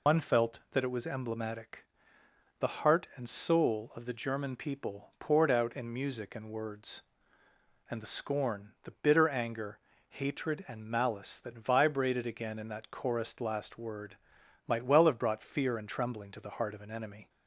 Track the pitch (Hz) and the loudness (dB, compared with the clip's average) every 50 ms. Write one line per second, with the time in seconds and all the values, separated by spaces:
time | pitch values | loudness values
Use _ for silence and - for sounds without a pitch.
0 | _ 151 156 165 - - 135 117 117 117 - - _ _ - 135 127 127 123 123 | _ 6 4 4 2 4 4 4 4 2 -2 -14 _ _ -2 0 0 0 -2 -2
1 | 120 165 147 131 127 120 113 113 113 110 113 113 110 _ - - _ _ _ _ | -4 -4 -6 -4 -4 -4 -4 -2 -2 -4 -4 -6 -10 _ -18 -20 _ _ _ _
2 | _ _ _ _ _ _ _ _ _ _ _ _ - 123 - - - 151 160 180 | _ _ _ _ _ _ _ _ _ _ _ _ -4 -2 -2 2 4 4 4 4
3 | - - - - 120 117 - - - - 165 170 160 127 110 107 110 135 - 127 | 2 -6 -12 -10 -6 -2 -2 -2 2 4 4 4 4 4 2 -2 -4 -10 -12 -10
4 | 120 120 120 113 - 139 135 143 143 135 127 - - 147 139 - - 110 101 101 | -8 -8 -8 -6 -4 -4 -2 -2 -4 -6 -6 -6 -6 -6 -6 -4 -6 -8 -8 -8
5 | - - _ _ - - 147 156 160 147 127 120 117 120 - 143 120 117 117 127 | -16 -20 _ _ 0 2 4 4 6 4 4 2 2 0 -4 -8 -8 -6 -6 -4
6 | 139 143 123 113 104 - - 113 107 110 107 110 110 110 104 104 107 - - - | -4 -4 -4 -6 -8 -8 -10 -12 -10 -8 -8 -6 -6 -8 -10 -10 -8 -8 -8 -8
7 | _ _ _ _ _ _ _ _ _ _ _ _ _ _ _ _ _ - 123 110 | _ _ _ _ _ _ _ _ _ _ _ _ _ _ _ _ _ -8 -8 -6
8 | 107 - - - - - 139 143 139 120 107 101 101 104 _ _ _ - - _ | -2 -2 -2 -2 0 -2 -2 0 0 0 -2 -4 -8 -18 _ _ _ -16 -16 _
9 | - 151 151 160 160 156 139 127 117 117 113 113 107 104 107 _ _ _ _ _ | 4 6 6 8 6 4 2 -2 -4 -4 -6 -8 -8 -10 -10 _ _ _ _ _
10 | _ _ - - 139 139 139 - - 160 151 - 190 - 117 110 110 110 117 117 | _ _ -8 -4 -4 -4 -4 -4 -4 -4 -4 -4 -6 -12 -12 -10 -6 -2 0 2
11 | 123 127 107 101 98 - - - _ 123 117 120 110 - 127 131 147 156 143 135 | 2 2 0 -2 -4 -6 -6 -6 _ -10 -14 -6 0 2 4 6 4 4 2 0
12 | 131 131 127 123 117 120 113 - 117 110 107 110 107 113 110 110 - _ - - | 0 2 0 0 -2 -4 -6 -4 -6 -6 -6 -6 -8 -8 -8 -10 -10 _ -12 -4
13 | - 131 120 117 113 - - - 123 110 110 107 - - - - 117 113 107 104 | -2 -2 0 0 -2 -4 -6 -4 -4 -2 -2 -2 -4 -6 -8 -8 -8 -8 -8 -8
14 | 104 101 - _ _ _ _ _ _ - _ _ _ - 123 117 123 123 143 156 | -10 -12 -16 _ _ _ _ _ _ -20 _ _ _ -2 0 0 4 6 8 8
15 | 170 165 127 113 127 113 107 - - - - 147 135 127 120 110 107 104 - - | 8 8 6 4 0 0 0 0 -6 -6 -2 0 2 2 0 0 -4 -6 -2 -2
16 | 123 123 117 107 101 98 95 107 - 107 - - 117 104 101 104 104 104 110 113 | -2 -2 -2 -6 -8 -10 -12 -10 -10 -10 -4 -2 -4 -4 -4 -10 -10 -8 -8 -8
17 | 113 104 101 107 - _ _ _ _ | -8 -8 -10 -16 -20 _ _ _ _